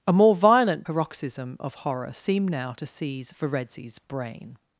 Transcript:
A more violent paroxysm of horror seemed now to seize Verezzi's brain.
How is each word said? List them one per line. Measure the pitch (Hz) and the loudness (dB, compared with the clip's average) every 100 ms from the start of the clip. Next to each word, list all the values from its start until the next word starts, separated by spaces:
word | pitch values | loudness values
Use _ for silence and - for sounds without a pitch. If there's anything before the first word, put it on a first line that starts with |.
| - | 4
A | |
more | 180 214 | 6 6
violent | 185 208 240 226 156 | 8 6 6 4 -2
paroxysm | - 160 156 - 139 - 127 131 | -4 -4 -4 -6 -10 -8 -12 -8
of | - | -10
horror | - 147 127 120 | -6 -6 -4 -8
seemed | - - 196 190 | -6 -2 0 0
now | 147 127 | -2 -6
to | 123 147 | -8 -10
seize | - 151 135 123 | -8 -8 -8 -12
Verezzi's | - 151 135 120 - 127 - | -6 -4 -4 -6 -12 -16 -18
brain. | _ 135 117 - - 123 _ | _ -8 -8 -12 -18 -20 _